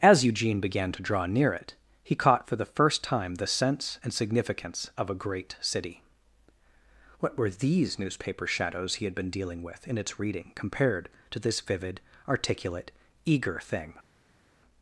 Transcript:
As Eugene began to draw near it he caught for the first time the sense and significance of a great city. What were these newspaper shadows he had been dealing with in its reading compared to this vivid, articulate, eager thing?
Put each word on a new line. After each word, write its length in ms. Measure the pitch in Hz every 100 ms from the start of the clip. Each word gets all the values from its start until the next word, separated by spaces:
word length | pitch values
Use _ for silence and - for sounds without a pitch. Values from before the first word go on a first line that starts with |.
As 240 | 190 175
Eugene 340 | 123 110 113 101
began 320 | 98 101 92
to 100 | -
draw 220 | 92 101
near 280 | 90 110 143
it 220 | 87 - - _ _
he 120 | -
caught 340 | 156 143 120 -
for 60 |
the 100 | 113
first 380 | 101 - 151 -
time 320 | - 123 90
the 120 | 87 98
sense 520 | - 131 139 - -
and 100 | 123
significance 760 | - 107 117 110 107 87 - - -
of 120 | 98
a 60 |
great 400 | 95 104 92 - -
city. 420 | - 104 87 87 _ _ _ _ _ _ _ _ _ - - -
What 180 | 165 -
were 120 | 107
these 500 | 92 131 180 117 -
newspaper 480 | 95 - - 92 90
shadows 480 | - 87 87 90
he 100 | -
had 100 | 104
been 140 | 92 92
dealing 320 | 98 92 85
with 260 | 85 - -
in 100 | 113
its 220 | 98 -
reading 320 | 104 95 -
compared 520 | - 104 - 135 92 85 - _
to 100 | 117
this 220 | 113 -
vivid, 400 | - 95 92 92 _ - -
articulate, 640 | 131 - 104 92 87 - _ _ _
eager 340 | - 147 107 80
thing? 340 | - 101 76 - _ _ _ _ _ _ _ _